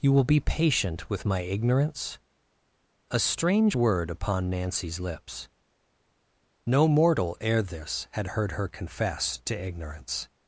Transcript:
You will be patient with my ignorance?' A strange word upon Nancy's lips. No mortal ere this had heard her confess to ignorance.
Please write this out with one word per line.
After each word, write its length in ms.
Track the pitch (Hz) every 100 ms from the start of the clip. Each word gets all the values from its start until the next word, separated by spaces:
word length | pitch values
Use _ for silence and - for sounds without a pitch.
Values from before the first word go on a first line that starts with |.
You 100 | 139
will 120 | 139
be 160 | 127 151
patient 680 | - - 160 - 92 80 -
with 160 | 98
my 160 | 104 95
ignorance?' 760 | 90 101 117 127 151 - - - _ _ _ _ _ _ _ _ _
A 80 | 117
strange 580 | - - 170 208 220
word 340 | 127 120 92 82
upon 400 | 85 - 95 92
Nancy's 520 | 92 90 - 85 82
lips. 480 | 90 80 - - - _ _ _ _ _ _ _ _ _ _ _
No 220 | - 135 156
mortal 500 | 151 170 123 87 -
ere 220 | 110 113
this 440 | 98 82 78 - -
had 180 | - 95
heard 240 | - 104
her 160 | - 98
confess 680 | - 87 - 104 71 - -
to 140 | - 107
ignorance. 680 | 92 85 76 78 67 - - _